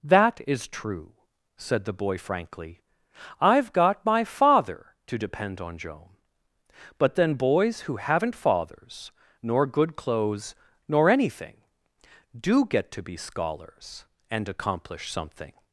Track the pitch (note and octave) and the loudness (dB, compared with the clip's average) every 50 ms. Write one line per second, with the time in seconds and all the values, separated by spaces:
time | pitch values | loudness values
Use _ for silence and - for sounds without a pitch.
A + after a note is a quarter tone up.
0 | - D3 F#3 G3 G#3+ A#3 A3+ - - C#3 C#3+ A#2+ - - - - - A2 G2 E2 | 4 6 6 6 6 4 0 -4 -4 -4 -2 -2 -4 -10 -12 -8 -6 -6 -6 -6
1 | D#2 F#2 _ _ _ _ _ _ _ _ _ - - - B2+ G#2+ F#2+ A2 G2 F#2+ | -8 -14 _ _ _ _ _ _ _ _ _ -18 -4 -2 -2 -2 -2 -4 -6 -2
2 | G2+ G2 F#2+ F2+ - - F#2+ F2 E2+ _ - - E2 D#2+ E2+ _ _ _ _ _ | -2 -2 -2 -4 -4 -6 -6 -6 -6 _ -12 -14 -12 -14 -14 _ _ _ _ _
3 | _ _ _ - - - - _ - F#3 A#3 C#4+ C4 A3 - F#3 F3 F#3 G#3 - | _ _ _ -20 -20 -20 -6 _ 4 4 4 4 2 2 2 4 4 4 2 0
4 | _ A3 A3 A3+ A3+ - - - C#4 C#4+ C#4+ A#3+ B2+ G2 E2 - - - _ _ | _ 0 0 0 0 -4 0 4 6 6 6 6 4 0 -10 -12 -14 -20 _ _
5 | _ - B2+ A2+ A2 F#2+ - - G#2 G2+ F#2+ F#2 F2+ E2+ E2+ E2 - E2 D#2+ D#2 | _ -8 -4 -4 -4 -6 -6 -6 -6 -6 -6 -8 -10 -10 -10 -12 -12 -14 -14 -14
6 | E2+ F2+ F#2+ _ _ _ _ _ _ _ _ _ _ _ _ - - - _ _ | -20 -20 _ _ _ _ _ _ _ _ _ _ _ _ _ -20 -20 -20 _ _
7 | D3 C3 - - E3+ D#3+ D3+ A#2+ C3 B2+ C#3+ F3+ G3+ A#3 A3+ - - - C3 G2+ | 2 2 4 2 2 2 2 0 2 2 4 4 2 2 -2 -4 -8 -8 -8 -6
8 | - - D3+ E3+ A3 B3 A#3 - - D3+ G2+ F2 E2 - - - - _ - - | 0 0 0 2 2 -2 -4 0 2 2 2 2 0 -6 -12 -20 -20 _ -20 -20
9 | - - _ _ _ _ _ _ - A2+ A#2 C3 C#3+ C3+ - C#3+ D#3 E3 D#3 - | -20 -20 _ _ _ _ _ _ -4 0 2 2 2 2 2 0 0 0 -2 -8
10 | - C3+ A#2 A2+ G#2+ G#2+ G#2 G2+ - - - _ _ _ _ _ _ - D3+ D3 | -4 -2 -2 0 0 -2 -2 -6 -10 -14 -18 _ _ _ _ _ _ -2 2 4
11 | D#3 F3 A#3 C#4 B3+ D3+ - - D#2+ D#2+ - _ _ _ _ _ _ _ _ _ | 4 4 4 4 2 -2 -4 -8 -16 -16 -16 _ _ _ _ _ _ _ _ _
12 | _ _ - _ _ _ - A#2+ - F3 A3+ C#4 C4+ - - G#2+ - _ - - | _ _ -20 _ _ _ -18 -6 0 2 2 2 2 2 0 -2 -2 _ -12 -12
13 | F2 F#2 F2+ D#2+ - - - - E2+ D#2+ D#2 - D#2+ - _ _ - - - - | -12 -12 -12 -12 -14 -12 -6 -4 -4 -4 -4 -8 -12 -20 _ _ -20 -18 -18 -20
14 | - _ _ _ _ _ A2+ A2 G#2 G2 F#2+ - - G#2 F#2+ E2 _ - F2 D#2 | -20 _ _ _ _ _ -6 -4 -4 -4 -8 -4 -4 -4 -4 -4 _ -12 -14 -12
15 | - - - - D#2+ D2+ _ - D#2 D#2 _ _ _ _ | -12 -8 -6 -8 -8 -8 _ -16 -18 -18 _ _ _ _